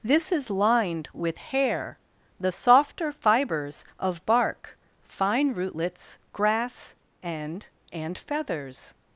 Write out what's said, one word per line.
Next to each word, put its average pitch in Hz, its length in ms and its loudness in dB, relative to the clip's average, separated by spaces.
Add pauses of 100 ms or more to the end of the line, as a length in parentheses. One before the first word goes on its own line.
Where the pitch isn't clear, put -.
This 285 280 2
is 294 180 -2
lined 196 640 2
with 170 240 -2
hair, 208 600 -2 (400)
the 185 120 0
softer 285 600 4
fibers 208 760 0 (140)
of 180 260 -2
bark, 220 540 0 (240)
fine 247 500 0
rootlets, 180 640 -4 (160)
grass 220 640 -2 (260)
and 160 480 -6 (220)
and 160 260 -6
feathers. 156 760 -8 (200)